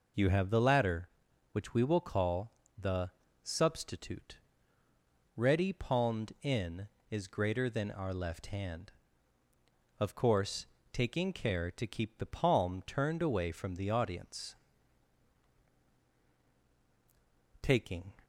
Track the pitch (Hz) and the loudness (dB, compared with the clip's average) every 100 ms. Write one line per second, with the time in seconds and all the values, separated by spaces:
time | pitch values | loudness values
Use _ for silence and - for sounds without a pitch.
0 | _ - 95 98 95 113 123 139 101 85 | _ 2 4 4 4 4 6 4 2 -2
1 | 90 _ _ _ _ 107 - 117 127 170 | -6 _ _ _ _ -4 0 0 4 2
2 | - 101 90 87 110 _ _ - 95 92 | 2 0 2 0 -4 _ _ -6 -2 -2
3 | 90 _ _ _ - - 165 - - 87 | -2 _ _ _ -8 0 0 0 -10 -12
4 | - 92 - - _ _ _ _ _ _ | -10 -12 -12 -20 _ _ _ _ _ _
5 | _ _ _ - 123 160 190 185 - 127 | _ _ _ 0 4 4 2 -4 0 2
6 | 120 113 110 - 147 127 85 87 101 _ | 2 0 -6 -6 -2 0 0 -6 -12 _
7 | _ 107 95 - 104 113 127 110 104 98 | _ -6 -6 -2 0 0 0 -2 -4 -4
8 | 95 92 87 82 - 101 95 82 98 - | -4 -2 -4 -6 -8 -6 -6 -8 -14 -20
9 | _ _ _ _ _ _ _ _ _ _ | _ _ _ _ _ _ _ _ _ _
10 | 104 - 123 101 98 - - _ _ - | -4 2 4 4 2 -6 -12 _ _ -2
11 | 120 165 185 175 120 90 85 - 113 - | -2 0 -2 -2 -2 0 -2 -4 -6 -4
12 | 110 - - - 170 147 90 92 - - | -4 -4 -10 0 4 4 2 -4 -6 -2
13 | 143 165 165 101 87 - 98 90 98 117 | -2 0 0 2 0 -4 -6 -4 0 0
14 | 104 85 - - - - _ _ _ _ | 0 -4 -10 -12 -14 -16 _ _ _ _
15 | _ _ _ _ _ _ _ _ _ _ | _ _ _ _ _ _ _ _ _ _
16 | _ _ _ _ _ _ _ _ _ _ | _ _ _ _ _ _ _ _ _ _
17 | _ _ _ _ _ - - 127 - 87 | _ _ _ _ _ -6 2 2 2 -10
18 | 92 - | -10 -16